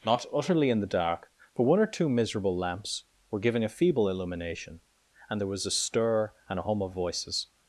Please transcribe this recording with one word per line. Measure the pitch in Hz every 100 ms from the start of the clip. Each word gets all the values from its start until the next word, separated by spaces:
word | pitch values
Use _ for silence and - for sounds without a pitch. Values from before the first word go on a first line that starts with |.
Not | 110 117 -
utterly | 147 143 165 139
in | 110
the | 98
dark, | 92 85 85 - _ -
for | -
one | 120 185
or |
two | 220 - 160
miserable | 120 110 107 98 90
lamps | 90 90 - - _ _ _
were | 107
giving | 117 117
a | 110
feeble | - 175 135 101
illumination; | 92 90 87 85 85 - 82 _ _ _ _ -
and | 107
there | 98
was | 98
a | 95
stir | - - 117 113 110 90 _ _
and | 98
a |
hum | 82 107
of | 95
voices. | 92 87 - - 82 - _